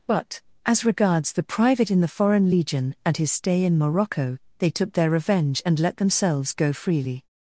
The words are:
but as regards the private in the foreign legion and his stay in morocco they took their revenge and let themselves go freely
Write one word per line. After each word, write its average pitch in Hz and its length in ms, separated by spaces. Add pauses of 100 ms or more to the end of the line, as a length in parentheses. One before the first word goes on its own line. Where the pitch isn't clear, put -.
but - 340 (240)
as 233 200
regards 185 480
the 165 100
private 240 460
in 185 120
the 175 60
foreign 202 440
legion 147 460 (100)
and 160 120
his 156 140
stay 180 320
in 170 160
morocco 151 600 (200)
they 175 120
took 196 220
their 165 180
revenge 160 540
and 165 140
let 170 200
themselves 170 540
go 147 200
freely 131 540 (140)